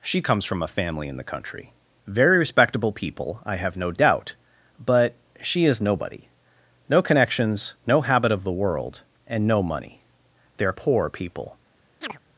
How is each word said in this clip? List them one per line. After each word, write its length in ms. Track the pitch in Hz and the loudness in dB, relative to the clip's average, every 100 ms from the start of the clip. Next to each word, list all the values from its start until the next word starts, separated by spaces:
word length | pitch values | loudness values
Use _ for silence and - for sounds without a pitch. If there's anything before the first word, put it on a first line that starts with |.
She 180 | - 185 | -2 -2
comes 260 | - 107 | 2 0
from 180 | - 95 | 0 -4
a 40 | 80 | -4
family 400 | - 87 78 71 | -4 -4 -4 -8
in 100 | 65 | -10
the 60 | |
country 480 | 67 73 - - - _ _ _ - | -10 -10 -10 -14 -18 _ _ _ -6
very 320 | 101 143 185 | 2 4 4
respectable 520 | 156 - 120 113 110 | 2 4 4 2 -4
people, 480 | - 82 - 67 110 | -4 -8 -6 -8 -8
I 100 | - | -6
have 220 | 95 92 92 | -4 -4 -4
no 140 | 90 | -4
doubt, 440 | 85 139 78 - - _ _ _ _ | 4 4 4 -4 -20 _ _ _ _
but, 320 | 120 123 120 _ _ _ | 2 4 2 _ _ _
she 220 | - 180 | -4 2
is 160 | 160 110 | 2 4
nobody. 480 | 104 95 55 - _ _ _ _ _ _ - | 0 0 -4 -12 _ _ _ _ _ _ 2
No 140 | 151 | 2
connections, 720 | 180 143 120 - 113 104 - - | 4 4 4 2 -2 -2 -6 -10
no 180 | - 143 | 0 0
habit 280 | 123 127 113 | 2 2 2
of 140 | 101 | -2
the 80 | 95 | -2
world. 500 | 90 98 76 62 - _ _ - | -2 -2 -2 -6 -12 _ _ -8
And 180 | 113 | -2
no 160 | 107 107 | 2 2
money. 420 | 87 76 - - _ _ _ _ _ - | 0 -4 -8 -20 _ _ _ _ _ -2
They 80 | 98 | -2
are 60 | - | 0
poor 340 | - 120 78 | 0 0 0
people." 480 | - 90 - - - _ _ _ _ 285 143 _ | -4 -10 -10 -14 -16 _ _ _ _ -14 -14 _